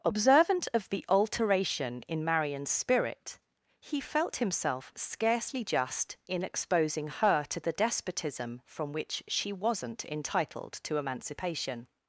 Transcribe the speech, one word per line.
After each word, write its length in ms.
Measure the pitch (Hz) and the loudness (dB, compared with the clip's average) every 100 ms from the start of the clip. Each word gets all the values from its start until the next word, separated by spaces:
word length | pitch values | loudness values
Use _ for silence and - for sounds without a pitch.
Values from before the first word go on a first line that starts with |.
Observant 640 | - 202 226 285 339 359 - | 2 4 8 8 8 2 2
of 160 | 233 - | 0 0
the 160 | 196 - | -4 4
alteration 960 | 196 220 - 220 190 190 - 127 123 - | 4 4 2 2 4 2 -2 -4 -4 -4
in 180 | 160 | -2
Marian's 460 | 160 165 151 139 143 | 2 2 0 -2 -2
spirit, 680 | - - 254 123 - - - _ _ _ _ | -2 2 2 2 -4 -14 -16 _ _ _ _
he 220 | - 285 | -6 -6
felt 360 | - 302 339 - | 0 0 0 -2
himself 540 | 208 - 151 131 - | -2 0 -2 -2 -8
scarcely 680 | - - - 220 233 - 262 | -12 -10 -2 0 0 -2 -6
just 540 | 214 143 127 - - - - | 0 0 0 -4 -8 -10 -6
in 140 | 180 | -4
exposing 680 | 185 - - 175 156 151 147 | -4 -6 2 4 4 0 -6
her 360 | - 214 160 147 | 2 4 4 0
to 100 | 165 | -4
the 140 | 165 | -4
despotism 880 | 160 226 - - - 151 - 120 123 | 0 0 0 -4 -4 -6 -6 -8 -8
from 300 | _ - 147 | _ -6 -4
which 300 | 151 - - - | -4 -6 -8 -4
she 240 | - 202 | -4 -4
wasn't 540 | 190 214 220 117 113 | -2 -2 -2 -4 -8
entitled 680 | - 151 147 196 156 - - - | -6 -6 0 0 0 -6 -10 -12
to 140 | - 151 | -4 -2
emancipation. 880 | 139 127 - 147 180 156 - 120 123 _ | -2 -6 -8 -6 -4 -4 -6 -6 -10 _